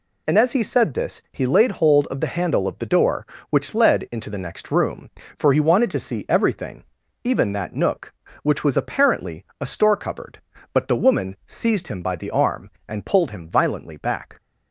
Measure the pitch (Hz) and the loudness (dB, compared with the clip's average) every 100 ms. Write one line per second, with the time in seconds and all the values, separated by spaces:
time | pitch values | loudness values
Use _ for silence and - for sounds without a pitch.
0 | _ _ - 180 247 254 220 247 202 120 | _ _ 0 2 2 0 0 0 0 0
1 | 78 - _ - 127 170 240 180 156 147 | -4 -8 _ -4 2 2 2 2 4 4
2 | 143 139 139 165 180 117 95 - 110 185 | 2 -4 -4 -2 0 2 0 -4 0 2
3 | 107 73 - - _ 147 - 214 220 104 | 2 0 -10 -20 _ -2 0 2 4 4
4 | - 113 107 101 90 - - 156 123 64 | 0 -8 -6 -6 -6 -10 -2 0 0 -4
5 | - - - - 147 139 151 190 233 143 | -16 -20 -20 2 4 4 4 4 2 -2
6 | - 113 - 185 196 - 76 55 - _ | -4 -6 0 0 0 -2 -10 -10 -20 _
7 | _ _ 240 214 107 101 92 117 160 - | _ _ -2 0 0 -2 -4 -2 -2 -2
8 | - _ - - 147 143 147 131 - - | -12 _ -20 -4 -2 0 0 0 -2 0
9 | 277 156 92 82 _ _ 147 - 214 208 | 0 0 -6 -10 _ _ -8 0 2 2
10 | - - - - _ - - 131 - 123 | -4 -8 -12 -18 _ -20 -2 -2 0 2
11 | 233 156 95 95 - - 233 208 - 98 | 4 2 -2 -8 -14 -4 0 0 -2 -4
12 | 90 175 202 - 123 58 98 _ - 104 | -4 -4 -2 0 0 -2 -12 _ -8 -8
13 | - 190 156 98 82 113 160 95 - 78 | 0 0 0 -6 -2 0 0 -4 -10 -8
14 | 120 113 - - _ _ _ | -4 -6 -8 -20 _ _ _